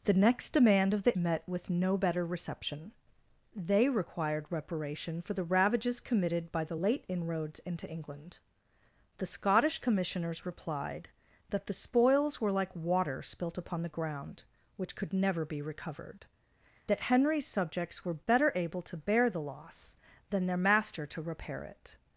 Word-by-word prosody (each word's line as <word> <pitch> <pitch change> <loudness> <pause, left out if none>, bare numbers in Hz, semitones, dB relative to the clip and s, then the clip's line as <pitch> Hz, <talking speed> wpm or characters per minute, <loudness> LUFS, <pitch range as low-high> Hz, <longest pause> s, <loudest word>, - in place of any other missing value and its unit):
The 205 - +4
next 215 +6 +4
demand 205 -8 +6
of 205 - -2
the 240 -3 +4
Met 170 -2 +1
with 180 +1 -5
no 185 +2 +2
better 180 -2 +1
reception: 170 0 -5 0.6
they 200 +4 +3
required 160 - -1
reparation 160 0 -5
for 205 - -5
the 190 - -2
ravages 210 +7 +2
committed 170 -7 0
by 160 -1 -1
the 165 +1 -6
late 205 - 0
inroads 165 -3 -3
into 175 -1 -7
England: 155 +1 -11 0.8
the 190 - -4
Scottish 220 - +3
commissioners 180 -7 -1
replied, 160 -5 -6 0.4
that 200 -1 -3
the 200 - -4
spoils 265 +6 +3
were 205 -2 +2
like 190 -2 -1
water 170 -4 0
spilt 170 -1 -6
upon 170 -1 -5
the 170 -2 -5
ground, 155 -7 -6 0.3
which 185 -2 -5
could 200 -1 -5
never 190 -5 +1
be 150 -2 -6
recovered; 155 +4 -10 0.6
that 205 +3 0
Henry's 285 +3 +4
subjects 175 -2 -3
were 170 0 -5
better 255 +6 +6
able 180 0 -2
to 175 +1 -10
bear 220 +9 +3
the 170 -7 -4
loss, 140 -2 -12 0.3
than 195 -3 0
their 180 0 0
master 200 -3 +3
to 160 - -8
repair 160 0 -7
it. - - -16
180 Hz, 155 wpm, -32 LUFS, 165-205 Hz, 0.8 s, demand